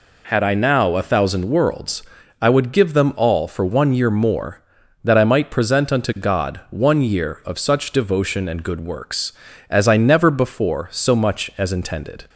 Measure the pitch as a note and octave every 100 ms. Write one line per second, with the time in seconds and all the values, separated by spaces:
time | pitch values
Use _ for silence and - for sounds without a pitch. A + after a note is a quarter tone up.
0 | _ _ - G#2+ G2+ G2+ B2 C#3 F#2+ F2+
1 | - A2+ G2 F#2 F#2 D#3+ B2+ - - -
2 | - - _ _ A2+ C3 B2 F#3+ F3+ D3
3 | C#3 - A#2 F2+ E2 - F#2+ A#2+ D3 B2+
4 | A#2+ G#2+ A2+ D#2 A#1+ - _ _ _ _
5 | A2 A2 A2 C3+ D3 - A2+ C3+ C#3+ C3
6 | A#2 G2+ G2+ F2+ C#2 F2 - F#2+ C3+ D3+
7 | B2 F#2+ D#2 D2 - F2 - C#3+ - C3+
8 | G2+ F#2+ F#2+ G2+ F2+ E2 E2 E2 E2 D2+
9 | - - - - - - _ G2+ G#2 A2
10 | A#2 D#3+ E3 C3+ B2+ - G2 D2 - -
11 | - A#2+ G#2+ - - - F#2 F#2 E2+ D#2+
12 | D2 - -